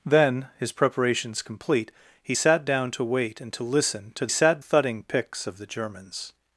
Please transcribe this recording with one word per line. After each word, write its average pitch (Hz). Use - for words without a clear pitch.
Then, 135
his -
preparations 123
complete, 113
he 127
sat 160
down 131
to 127
wait 117
and 117
to -
listen 117
to 131
sat 160
thudding 131
picks -
of 95
the 101
Germans. 98